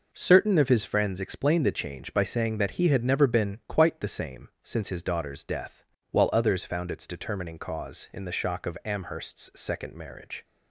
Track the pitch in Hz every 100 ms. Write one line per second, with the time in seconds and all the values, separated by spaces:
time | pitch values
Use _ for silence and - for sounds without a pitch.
0 | _ - - 180 214 180 139 117 - 104
1 | 104 92 95 - 143 170 117 - 73 67
2 | 69 - 101 117 113 107 101 - 170 135
3 | 123 139 139 117 101 98 - - 165 -
4 | 104 - 76 62 64 _ - 117 104 90
5 | 87 85 73 69 - 73 - _ _ _
6 | _ 104 101 113 113 92 - 87 87 80
7 | - 87 - 98 85 82 - 80 69 -
8 | - 98 95 - 92 87 92 85 107 104
9 | 87 80 - - - - - 85 - -
10 | 76 55 50 - _ _ _